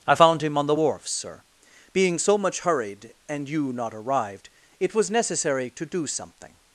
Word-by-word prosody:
'I 145 - +7
found 165 +1 +7
him 150 -2 -2
on 145 0 +2
the 150 - +3
wharf, 155 +1 +1
sir. - - -5 0.5
Being 185 -3 +3
so 205 +7 +4
much 185 -3 -1
hurried, 110 - -2
and 145 -2 -6
you 145 -3 -2
not 115 -2 -6
arrived, 110 -4 -4 0.3
it 185 - -1
was 215 -3 +2
necessary 160 - 0
to 165 - -9
do 165 -1 -4
something. - - -7
150 Hz, 185 wpm, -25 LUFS, 130-175 Hz, 0.5 s, I